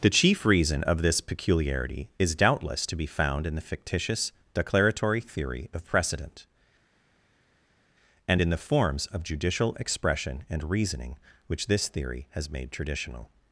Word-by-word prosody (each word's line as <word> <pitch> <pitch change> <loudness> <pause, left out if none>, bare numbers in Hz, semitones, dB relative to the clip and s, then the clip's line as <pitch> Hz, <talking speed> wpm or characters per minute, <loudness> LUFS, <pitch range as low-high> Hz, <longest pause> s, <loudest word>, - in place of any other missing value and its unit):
The - - +8
chief 185 - +6
reason 80 -8 +5
of 85 -1 +2
this 85 -1 +4
peculiarity 70 -6 -1
is 90 -4 +3
doubtless - - +3
to - - -5
be 80 -2 -3
found 75 0 -1
in 80 -2 -3
the 80 - -8
fictitious - - -2 0.2
declaratory 105 +2 +3
theory 65 - -7
of 85 0 -8
precedent, - - -1 1.8
and 90 -1 +5
in 85 -1 +3
the 85 -1 -2
forms 80 - +2
of 80 - -7
judicial 90 +8 -1
expression - - -1
and 80 0 -5
reasoning 95 - -2 0.3
which - - -3
this 105 +1 +2
theory 65 -5 -7
has 75 -1 -6
made 65 -4 -8
traditional. - - -7
80 Hz, 145 wpm, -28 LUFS, 75-95 Hz, 1.8 s, The